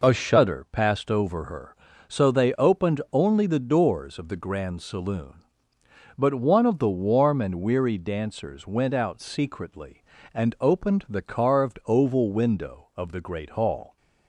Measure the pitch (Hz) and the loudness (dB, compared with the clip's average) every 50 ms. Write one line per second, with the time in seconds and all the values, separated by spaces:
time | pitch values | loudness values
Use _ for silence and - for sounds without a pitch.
0 | - 131 123 - - - - 113 113 95 78 67 69 _ - - 110 107 104 - | 6 4 2 2 0 4 6 6 6 4 0 -6 -10 _ -2 0 2 2 2 0
1 | - - 110 104 104 90 85 82 76 - 85 71 - - - _ - - - - | -2 -2 0 0 0 -2 -4 -8 -8 -8 -10 -12 -14 -16 -20 _ -20 -20 -20 -20
2 | - _ - - 143 135 123 135 127 123 - - 131 170 190 _ 185 170 156 - | -20 _ 0 2 2 4 4 4 2 2 2 4 4 4 4 _ 2 0 0 -2
3 | - _ - 135 175 208 220 208 208 185 160 143 127 120 147 165 175 139 95 73 | -4 _ 0 0 2 2 2 2 2 0 0 -2 0 2 2 4 4 2 2 -2
4 | 67 69 - - 82 78 98 85 - 95 98 98 95 92 90 85 - - - 92 | -6 -12 -12 -14 -10 -10 -10 -8 -6 -4 -4 -4 -4 -4 -6 -8 -10 -8 -8 -6
5 | 90 98 98 87 71 65 78 85 _ _ _ _ _ _ _ _ _ _ _ - | -4 -4 -6 -6 -8 -12 -18 -20 _ _ _ _ _ _ _ _ _ _ _ -20
6 | - - - - 131 139 139 127 117 143 185 226 240 247 202 143 127 107 95 90 | -20 -20 -4 0 0 0 0 2 2 4 4 4 4 2 2 2 0 0 0 0
7 | 95 104 113 131 143 147 147 135 107 95 90 85 92 110 123 131 131 123 110 95 | 0 2 4 4 4 4 2 0 -2 -2 -2 -2 -2 0 0 2 0 0 -2 -4
8 | 85 101 101 101 110 107 - - - 73 69 71 - - 98 117 131 131 139 131 | -4 -6 -4 -4 -4 -6 -8 -10 -14 -14 -14 -14 -12 -6 -4 -2 -2 0 0 -2
9 | 117 98 80 - - - - - 147 139 - - 92 80 _ 78 76 71 - _ | -2 -4 -6 -10 -14 -10 -4 -4 -4 -4 -4 -12 -12 -12 _ -16 -16 -16 -16 _
10 | _ _ - - - - _ 113 117 117 - _ 127 135 180 190 - 208 196 196 | _ _ -20 -20 -20 -10 _ 0 0 0 0 _ 2 2 2 2 2 0 0 0
11 | - - 101 98 - - - - 117 127 139 139 135 127 - - _ - 113 127 | -2 -4 -6 -6 -6 -6 -2 0 2 2 2 2 0 0 -4 -12 _ 2 2 2
12 | 139 131 127 131 120 104 98 110 117 120 110 87 - 65 62 71 - _ _ - | 4 2 2 0 0 0 0 0 2 2 0 -2 -4 -10 -12 -18 -20 _ _ -10
13 | 90 85 85 92 82 - 90 80 76 - - - 113 104 73 58 - - _ _ | -10 -8 -8 -10 -8 -8 -10 -10 -10 -8 -4 -2 -2 -2 -2 -4 -10 -18 _ _
14 | _ _ _ _ _ | _ _ _ _ _